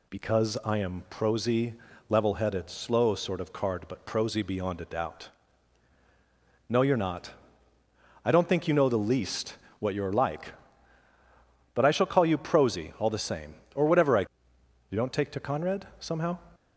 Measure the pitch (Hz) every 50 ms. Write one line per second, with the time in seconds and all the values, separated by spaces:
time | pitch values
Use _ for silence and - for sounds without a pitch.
0 | _ _ - 98 - - 110 110 110 110 107 - - 107 107 107 98 90 92 90
1 | - - - - 110 110 110 113 104 117 117 113 117 117 113 - - - - -
2 | _ _ 110 110 107 107 92 92 110 107 98 90 82 - - - - - 117 117
3 | 120 113 98 - - - 95 87 90 - - - - 98 92 87 82 - 92 -
4 | _ - - 110 110 110 - 107 101 92 95 92 92 92 87 82 82 - 82 82
5 | 85 78 - - - - _ _ _ _ _ _ _ _ _ _ _ _ _ _
6 | _ _ _ _ _ _ _ _ _ _ _ _ _ - 113 123 135 139 139 117
7 | 98 92 87 92 - - - - - - _ _ _ _ _ _ _ _ _ _
8 | _ _ _ - _ 110 143 170 170 - 185 165 - 165 147 147 135 131 117 110
9 | 104 107 127 131 95 - - - - - - - - - - _ 107 104 98 101
10 | 98 95 98 113 110 98 78 - - - - - - _ _ _ _ _ _ _
11 | _ _ _ _ _ _ _ _ _ _ _ _ _ _ _ 123 120 143 156 -
12 | 196 175 - 185 175 165 156 139 - - - 160 139 120 101 90 78 78 - -
13 | 107 110 107 104 - - - 80 76 76 78 - _ _ - 139 151 151 175 175
14 | 165 143 123 101 92 - _ _ _ _ _ _ _ _ _ _ _ _ 95 104
15 | 120 131 - - 143 - - 131 - - 143 147 170 185 196 202 - - - -
16 | - - 165 160 160 170 180 180 - - - _ _ _ _